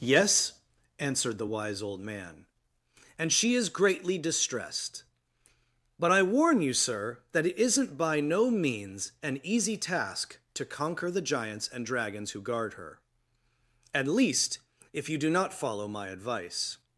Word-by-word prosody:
Yes, 195 +11 +6 0.4
"answered 130 -5 0
the 115 - -5
wise 105 -1 -5
old 100 -2 -7
man; 95 -6 -12 0.7
"and 165 0 -1
she 225 +10 +6
is 245 -5 +3
greatly 185 0 +2
distressed; 165 -1 -1 0.9
but 170 +2 +2
I 190 +1 +7
warn 280 - +5
you, 135 -4 +1
sir, 120 0 +1
that 165 -1 +2
it 180 0 0
isn't 245 - +3
by 160 -2 +1
no 175 +12 +3
means 105 - -2
an 140 -2 -4
easy 220 +3 +1
task - - -3 0.2
to - - -4
conquer 165 +4 -4
the 195 +2 -1
giants 110 - -3
and 125 -2 -9
dragons 105 -4 -4
who 100 - -10
guard 115 -1 -4
her, - - -16 0.9
at 135 -1 +1
least 250 - +3 0.3
if 150 0 -6
you 155 -1 -2
do 155 +2 +1
not 185 +3 +2
follow 110 - -5
my 105 -1 -8
advice. 95 0 -5
145 Hz, 150 wpm, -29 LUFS, -, 0.9 s, I